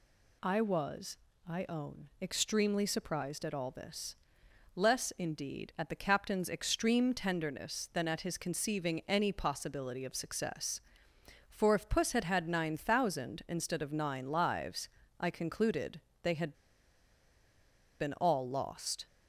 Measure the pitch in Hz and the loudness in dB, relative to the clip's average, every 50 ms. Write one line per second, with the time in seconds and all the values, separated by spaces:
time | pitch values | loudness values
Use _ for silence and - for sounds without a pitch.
0 | _ _ _ _ - - - _ - 185 185 214 226 202 185 160 143 147 - - | _ _ _ _ -20 -20 -18 _ -2 2 2 2 4 4 2 2 2 0 -4 -8
1 | 202 - - - - - _ _ _ 175 165 180 190 - 170 156 143 143 139 147 | -10 -12 -12 -14 -18 -20 _ _ _ -6 -4 -4 -4 -4 -4 -4 -4 -6 -10 -12
2 | 147 143 - - 190 175 - - - - 220 214 208 208 202 202 208 196 - 190 | -16 -18 -10 -10 -8 -4 -2 -2 0 2 4 4 4 4 4 2 2 2 0 -2
3 | - - 160 147 135 139 151 - - 156 151 143 127 131 - - - - 156 - | -2 -2 -2 -2 -2 -4 -6 -4 -4 -4 -2 -2 -4 -4 -6 -8 -12 -10 -10 -10
4 | - - - _ _ _ _ _ - - - - - - - 180 190 220 254 254 | -10 -10 -12 _ _ _ _ _ -20 -20 -20 -20 -20 -12 -2 4 6 6 6 6
5 | - - - - 180 165 156 - 143 135 - - - - - - 160 - 160 _ | 2 -4 -4 -2 -2 -2 -2 -2 -6 -6 -6 -8 -8 -8 -6 -6 -4 -4 -4 _
6 | - - 196 202 - - 202 185 175 - 165 - - - - - - 226 233 240 | 4 4 4 4 4 -2 -2 -2 -2 -4 -4 -4 0 -2 0 2 4 4 4 6
7 | 247 254 247 - - 196 180 175 160 151 131 - - 160 - - - - - 175 | 4 4 2 0 0 0 0 0 0 -2 -4 -6 -8 -6 -6 -6 -8 -4 -2 -2
8 | 165 165 160 160 - 180 165 - - 175 170 - - 226 208 196 165 175 165 160 | 0 0 -2 -2 -2 -6 -6 -4 -4 -4 -2 -2 0 0 -2 0 0 0 -2 -2
9 | - - 196 208 214 202 185 - - 151 139 - - 151 139 143 131 127 123 131 | -2 0 2 4 4 2 0 0 0 -2 -2 -2 -6 -6 -6 -4 -6 -4 -4 -6
10 | 131 127 - - - - - - 143 - - - - - - - _ - - - | -6 -6 -6 -6 -8 -6 -4 -4 -4 -4 -4 -6 -6 -6 -6 -6 _ -18 -20 -20
11 | - - _ - _ - - - - - - - 214 214 214 190 - - - 330 | -20 -20 _ -20 _ -20 -20 -20 -20 -20 0 4 6 6 6 6 4 4 4 4
12 | 330 - - 240 196 160 190 180 160 165 175 170 160 156 156 160 - - 226 262 | 4 4 2 0 0 2 2 2 2 2 0 2 2 0 -2 -2 2 2 4 4
13 | 269 202 160 147 123 - - 165 - - 175 165 - - 175 160 151 139 151 151 | 4 2 0 -2 -4 -6 -8 -10 -6 -4 -4 -4 -2 -2 -2 -2 -2 -2 0 0
14 | 151 147 135 131 127 135 151 170 175 143 110 85 67 85 - - - - - - | 0 0 -2 -4 -4 -2 2 2 2 2 2 0 -2 -4 -6 -8 -10 -10 -14 -20
15 | - _ _ - - 175 - - 170 160 - - 214 226 170 143 - 67 - 156 | -20 _ _ -4 -2 -2 -2 -2 -4 -4 2 2 2 2 2 0 -4 -4 -8 -12
16 | _ _ _ _ - 175 170 147 175 151 143 _ _ _ _ _ _ _ _ _ | _ _ _ _ -2 -2 0 0 -2 -4 -4 _ _ _ _ _ _ _ _ _
17 | _ _ _ _ _ _ _ _ - _ _ - _ _ _ _ _ _ _ - | _ _ _ _ _ _ _ _ -20 _ _ -20 _ _ _ _ _ _ _ -4
18 | 151 143 - - 175 175 156 135 131 123 131 139 110 - - - - - - - | -4 -4 -2 2 2 2 4 2 0 -2 -2 -2 -2 -2 -6 -8 -6 -6 -6 -6
19 | - _ _ _ _ | -8 _ _ _ _